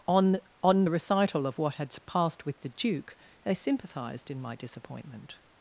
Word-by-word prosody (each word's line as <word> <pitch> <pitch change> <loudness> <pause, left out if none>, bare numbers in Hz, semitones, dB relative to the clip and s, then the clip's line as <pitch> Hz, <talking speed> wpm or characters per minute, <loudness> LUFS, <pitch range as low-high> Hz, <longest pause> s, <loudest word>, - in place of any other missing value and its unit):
On 190 +1 +6 0.2
on 190 0 +7
the 170 - +4
recital 170 -3 +2
of 135 - -5
what 150 -3 0
had 145 -4 -6
passed 170 -3 0
with 145 -1 -6
the 140 - -8
duke, 195 - -3 0.3
they 190 - +2
sympathized 145 - -4
in 135 -2 -7
my 115 -2 -8
disappointment. 125 -1 -13
165 Hz, 170 wpm, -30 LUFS, 135-190 Hz, 0.3 s, on